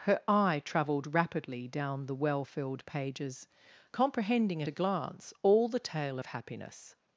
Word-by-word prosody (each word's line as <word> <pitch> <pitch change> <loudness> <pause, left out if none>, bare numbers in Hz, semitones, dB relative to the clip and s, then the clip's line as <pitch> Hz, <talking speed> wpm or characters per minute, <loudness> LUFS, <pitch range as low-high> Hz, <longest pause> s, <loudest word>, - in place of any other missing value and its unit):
Her 200 -1 +4
eye 195 -8 +5
travelled 150 -2 0
rapidly 160 -7 0
down 140 0 -4
the 135 - -4
well 140 0 +1
filled 135 0 -6
pages, 135 -2 -6 0.4
comprehending 235 - +2
a - - -2
glance 185 +2 -2
all 215 +4 +7
the 250 +1 -1
tale 145 - -4
of 130 - -7
happiness. - - -11
155 Hz, 140 wpm, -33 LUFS, 140-195 Hz, 0.4 s, all